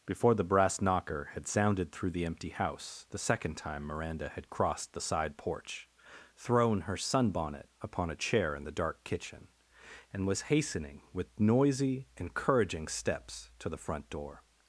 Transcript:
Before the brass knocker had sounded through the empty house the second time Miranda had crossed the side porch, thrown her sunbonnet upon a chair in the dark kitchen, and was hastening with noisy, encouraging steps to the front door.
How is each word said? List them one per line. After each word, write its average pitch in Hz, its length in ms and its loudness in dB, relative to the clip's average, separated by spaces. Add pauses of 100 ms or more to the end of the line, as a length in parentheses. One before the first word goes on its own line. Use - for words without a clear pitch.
Before 117 260 4
the 104 100 2
brass 95 380 4
knocker 90 520 2
had - 120 -8
sounded 104 460 2
through - 180 -2
the 87 160 0
empty 82 240 -4
house - 600 -4
the 101 80 -8
second 85 360 0
time 73 300 -8
Miranda 76 440 -4
had - 200 -12
crossed - 440 0
the 85 80 -6
side 80 360 -2
porch, - 540 -8 (440)
thrown 117 460 4
her 90 160 -4
sunbonnet 85 720 0 (120)
upon - 280 -2
a 78 60 -4
chair 82 400 0
in 71 100 -10
the 73 80 -8
dark 80 320 -4
kitchen, - 440 -8 (640)
and 98 160 -2
was 98 220 -2
hastening 78 540 0 (100)
with 90 160 -4 (100)
noisy, 131 760 4
encouraging 87 720 0
steps - 680 -4
to - 100 -8
the - 100 -6
front 76 300 -6
door. 73 360 -10 (240)